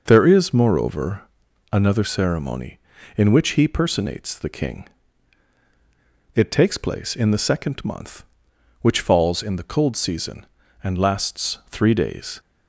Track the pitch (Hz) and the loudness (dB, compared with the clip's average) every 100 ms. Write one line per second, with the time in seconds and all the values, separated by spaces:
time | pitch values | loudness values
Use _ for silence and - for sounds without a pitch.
0 | - 113 123 190 180 120 120 80 58 76 | 8 6 8 4 4 2 2 2 -2 -4
1 | 71 98 _ _ _ _ _ 104 101 101 | -6 -8 _ _ _ _ _ 0 2 0
2 | 98 - 92 82 67 62 62 - _ _ | -2 -2 -2 -2 -6 -8 -10 -16 _ _
3 | - - 104 127 - - 151 - 165 - | -10 2 4 4 2 0 0 0 -2 -4
4 | 101 - - - - - 69 50 - _ | -6 -8 -12 -10 -10 -8 -8 -8 -18 _
5 | _ _ _ _ _ _ _ _ _ _ | _ _ _ _ _ _ _ _ _ _
6 | _ _ _ - 107 - 190 - - - | _ _ _ 0 0 2 2 0 -6 -6
7 | - - 110 104 - 143 - 139 - - | -8 -2 0 2 0 -2 -4 -6 -8 -10
8 | - - - _ _ _ _ _ 120 - | -16 -18 -20 _ _ _ _ _ 0 0
9 | - 90 82 87 104 92 85 - 147 113 | 2 4 4 -2 -6 -8 -4 -2 -2 -2
10 | - 82 - - - _ _ _ 95 90 | -6 -6 -8 -12 -20 _ _ _ -6 0
11 | 98 98 - - - - _ - 107 110 | 0 0 -6 -6 -8 -10 _ 0 2 2
12 | 60 50 - - _ _ | -2 -6 -14 -16 _ _